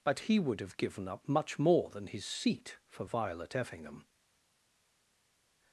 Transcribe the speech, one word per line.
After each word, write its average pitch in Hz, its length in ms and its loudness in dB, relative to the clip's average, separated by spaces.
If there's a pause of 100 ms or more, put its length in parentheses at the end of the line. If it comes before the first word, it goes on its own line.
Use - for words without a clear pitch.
But 139 180 2
he 214 180 4
would 131 220 2
have 98 160 -8
given 98 300 -2
up 95 200 -8
much 147 320 0
more 156 300 6
than 104 180 -10
his 98 180 -8
seat - 520 -2 (100)
for - 180 -8
Violet 90 520 -4
Effingham! 80 520 -6 (1700)